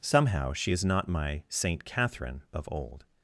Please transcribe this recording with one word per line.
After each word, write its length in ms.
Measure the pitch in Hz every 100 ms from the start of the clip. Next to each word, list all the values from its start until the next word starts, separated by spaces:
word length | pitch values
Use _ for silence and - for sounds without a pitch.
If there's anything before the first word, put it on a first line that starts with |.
Somehow 500 | - 143 143 85 65
she 220 | 73 -
is 140 | 90
not 240 | 95 95 95
my 340 | 85 73 76 -
"Saint 340 | - 92 82
Catherine" 600 | - - 120 - 64 67 -
of 160 | - -
old. 360 | 76 62 65 - _